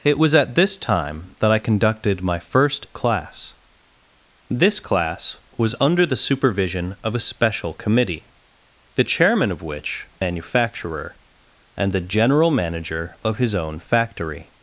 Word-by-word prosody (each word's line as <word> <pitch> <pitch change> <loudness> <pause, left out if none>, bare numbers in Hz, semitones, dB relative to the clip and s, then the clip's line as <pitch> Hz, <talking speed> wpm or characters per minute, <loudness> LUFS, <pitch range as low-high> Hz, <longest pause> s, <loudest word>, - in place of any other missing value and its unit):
It 145 -1 +3
was 155 0 +4
at 160 - +4
this 195 +3 +4
time 85 - -3
that 110 - +4
I 110 - +4
conducted 110 -3 0
my 90 -2 -1
first 140 +10 +1
Class. 110 -9 -3 0.9
This 190 +12 +3
class 85 -4 -2 0.2
was 115 -1 +2
under 175 +6 +4
the 130 -6 -1
supervision 95 -9 0
of 110 +2 -2
a - - -1
special 105 -8 0
committee, 105 -4 0 0.7
the - - +4
chairman - - +3
of - - -6
which 75 -2 -6
manufacturer, 90 -2 -3 0.6
and 100 -1 -1
the 95 -1 -1
general 120 - +3
manager 85 - -3
of 110 -1 -1
his 120 -4 +1
own 80 -5 -3
factory. 90 -6 -2
110 Hz, 140 wpm, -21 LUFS, 85-125 Hz, 0.9 s, was